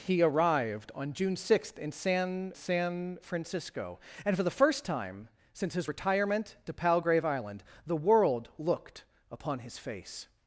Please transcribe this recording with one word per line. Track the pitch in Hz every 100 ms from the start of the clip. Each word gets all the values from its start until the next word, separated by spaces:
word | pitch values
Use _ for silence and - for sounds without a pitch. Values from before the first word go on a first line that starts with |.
He | - 180
arrived | 165 143 170 151 113 107 -
on | - 139
June | 143 190
sixth | 180 - 220 - -
in | 151
San | - 190 185 185 185 190
San | - - 175 175 175 180 180
Francisco, | - 175 160 180 - - 92 87 - - 208
and | 180
for |
the | 180
first | - 285 -
time, | - 139 95 98 110 _ _
since | - 180 175
his | 151
retirement | 143 190 196 202 208 214 - -
to |
Palgrave | - 170 170 170 165
Island, | 156 135 104 101 - -
the | - 165
world | 165 220 180 120 113 -
looked | 156 143 - - _ _ _
upon | 131 160 131
his | 117 -
face. | 143 104 - - - _